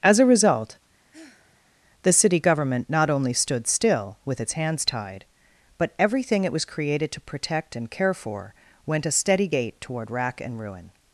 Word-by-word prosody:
As 205 +3 +8
a 265 - +7
result, 210 - +4 1.3
the 185 -1 +5
city 180 -2 +7
government 150 -8 0
not 155 0 +2
only 135 -4 0
stood 120 -1 0
still, 115 - +1
with 135 -3 -6
its 115 - -3
hands 160 -2 -3
tied, 100 -5 -4 0.5
but - - -2
everything 220 -4 +1
it 180 - -3
was 160 -1 -1
created 150 -1 -4
to - - -10
protect 155 0 -6
and 115 -1 -9
care 190 0 0
for 105 - -12 0.3
went 155 0 -3
a 160 - -2
steady 195 +5 +2
gait 120 - -4
toward 115 -3 -10
rack 125 +1 -4
and 120 -1 -10
ruin. 100 -5 -13
150 Hz, 170 wpm, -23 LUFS, 120-180 Hz, 1.3 s, As